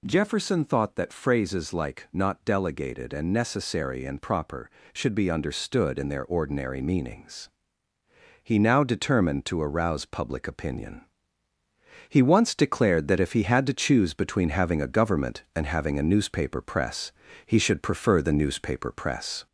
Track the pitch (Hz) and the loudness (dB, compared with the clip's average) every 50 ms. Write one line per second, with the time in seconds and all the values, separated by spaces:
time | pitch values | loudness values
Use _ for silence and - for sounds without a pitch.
0 | - 98 117 185 208 - - 208 - - 196 170 143 - 139 120 107 - _ - | -4 0 0 0 2 2 -2 -4 -2 0 0 -2 0 0 2 0 0 0 _ -6
1 | 87 - - - - 135 123 117 104 87 98 90 80 - - 85 78 73 67 - | -6 -6 -8 -4 2 2 2 4 2 0 -2 -4 -4 -4 -4 -4 -4 -4 -6 -12
2 | - _ - 87 98 98 - _ _ - 101 98 95 85 69 76 73 64 60 62 | -18 _ -2 -2 0 0 -2 _ _ 0 0 0 0 -2 -4 -4 -6 -6 -6 -8
3 | 62 60 67 73 78 87 98 117 120 - - 104 - - - 85 71 65 65 65 | -10 -8 -6 -4 -2 0 0 0 -2 -2 -6 -8 -8 -4 -4 -4 -4 -4 -6 -6
4 | 65 67 69 69 - - 110 85 78 - - 64 57 - _ - - - _ - | -6 -8 -8 -10 -4 -4 -4 -4 -4 -6 -12 -12 -14 -16 _ -20 -20 -16 _ -2
5 | - 127 104 107 101 90 82 82 71 76 - - - - - 127 95 71 62 - | -2 -2 0 2 0 2 0 0 -2 -4 -6 -6 -8 -2 0 0 0 0 -2 -4
6 | 69 71 71 67 65 - 87 85 78 69 71 69 65 65 65 65 65 78 92 87 | -4 -4 -4 -4 -4 -2 -2 -2 -2 -2 -4 -4 -4 -6 -6 -4 -2 0 0 0
7 | 65 60 - - - - - - - _ _ _ _ _ _ _ _ _ _ _ | -2 -4 -10 -16 -20 -18 -18 -18 -18 _ _ _ _ _ _ _ _ _ _ _
8 | _ _ _ _ - - - _ _ - 117 104 104 113 123 139 147 120 117 - | _ _ _ _ -20 -20 -20 _ _ 0 4 4 6 6 6 4 4 2 0 -2
9 | - - 139 117 92 80 71 69 - - 92 82 78 73 73 85 82 85 78 71 | 0 2 4 4 4 4 2 -2 -4 -4 -2 -2 -2 0 0 0 0 0 -2 -2
10 | - _ - - 73 - 67 65 - - - - - 78 64 58 53 50 50 - | -6 _ -6 -6 -6 -4 -6 -6 -6 -10 -10 -6 -6 -6 -6 -6 -10 -12 -14 -16
11 | - _ _ _ _ _ _ _ _ _ _ _ _ _ _ _ _ _ - - | -18 _ _ _ _ _ _ _ _ _ _ _ _ _ _ _ _ _ -20 -20
12 | - _ - 143 127 135 175 214 233 - - - 151 - - - 123 101 87 82 | -20 _ 4 6 6 8 6 6 4 2 2 0 0 0 2 2 4 4 4 2
13 | 73 71 95 90 92 - - 120 98 92 120 131 139 127 - - - - 143 120 | 2 2 2 2 2 2 2 0 2 4 2 2 2 0 -2 -2 2 4 4 4
14 | 98 82 - - 92 - - 101 90 80 73 95 90 82 85 76 71 64 - 110 | 4 2 0 -4 -4 -2 0 0 0 2 2 0 2 2 2 0 0 0 2 0
15 | 113 107 95 76 67 60 57 - _ _ _ 82 78 71 - 80 73 76 71 71 | 2 2 2 0 0 -2 -6 -12 _ _ _ -4 -2 0 -2 -2 0 0 0 0
16 | 73 82 98 104 98 - - - 76 - - 64 - - - 82 65 60 - - | 2 4 4 2 2 0 -4 -4 -4 -2 -4 -8 -8 -4 -2 -2 -2 -2 -6 -10
17 | - - _ _ _ - - - _ - - 107 - - 98 73 - - 95 - | -12 -12 _ _ _ -20 -20 -20 _ 2 2 2 4 2 0 0 0 -6 -6 0
18 | - 120 98 82 69 78 76 73 76 69 - - - - 64 - - 60 - - | 2 4 4 4 4 2 2 2 2 0 -2 -4 -6 -6 -6 -6 -6 -10 -10 -6
19 | - - 62 - - - - - - _ | -6 -6 -6 -6 -8 -10 -10 -10 -12 _